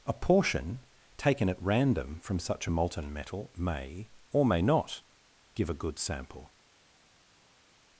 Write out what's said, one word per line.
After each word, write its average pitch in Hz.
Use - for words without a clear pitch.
A -
portion 123
taken 143
at 180
random 95
from 92
such -
a 85
molten 82
metal 92
may, 85
or 143
may 87
not, 139
give 87
a 80
good 76
sample. 69